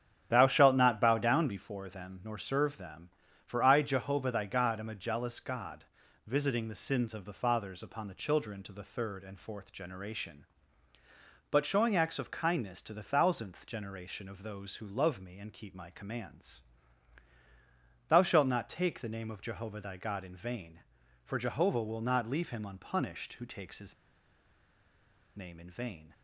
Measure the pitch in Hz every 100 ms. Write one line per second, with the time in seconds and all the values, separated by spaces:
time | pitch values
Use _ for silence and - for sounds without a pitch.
0 | _ _ _ 120 131 - 139 131 127 110
1 | 117 113 117 139 151 101 - 98 98 95
2 | 90 92 104 104 - 135 147 139 85 78
3 | 87 _ _ _ - 120 127 147 123 131
4 | 127 143 131 113 101 127 123 110 110 104
5 | 117 113 120 - - 127 90 76 - _
6 | - _ - 135 143 117 113 110 - 131
7 | 117 107 92 101 120 117 98 90 101 113
8 | 104 95 - 151 110 98 98 98 98 -
9 | 110 95 92 95 - 101 - - 90 92
10 | 101 110 90 73 - _ _ _ _ _
11 | - - - - _ 147 147 196 233 196
12 | 160 - 123 - 165 170 101 90 - 107
13 | - 139 180 170 101 - - 110 101 95
14 | 90 - 98 95 104 101 98 - 104 101
15 | 156 110 92 92 104 - 101 92 82 -
16 | 101 117 87 82 - - - - _ _
17 | _ - _ - - - _ _ _ _
18 | _ 165 180 165 135 123 - - 180 -
19 | 113 113 113 107 - 92 113 107 98 92
20 | 110 101 92 90 117 120 85 80 _ _
21 | _ _ - 127 120 - 190 127 110 113
22 | 113 127 113 147 175 113 104 92 - 185
23 | 110 82 - - 120 - 92 - 101 -
24 | _ _ _ _ _ _ _ _ _ _
25 | _ _ _ 104 90 82 87 87 120 82
26 | 78 -